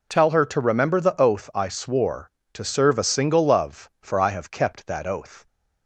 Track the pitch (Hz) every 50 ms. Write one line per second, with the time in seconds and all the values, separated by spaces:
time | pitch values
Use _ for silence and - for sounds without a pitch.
0 | _ _ - 170 156 156 151 165 147 - - 151 120 120 110 117 131 160 175 185
1 | 165 185 175 - 135 120 104 98 - - - 101 98 92 - - - - 123 131
2 | 113 87 65 65 - _ _ _ _ _ _ - 101 - - 139 135 147 135 113
3 | 98 - - - 135 151 156 165 160 147 123 98 80 71 - - - _ _ _
4 | _ - - 95 95 101 101 90 82 - - - 143 104 - - _ - 87 76
5 | 78 90 98 82 - - - - _ _ _ _ _ _ _ _ _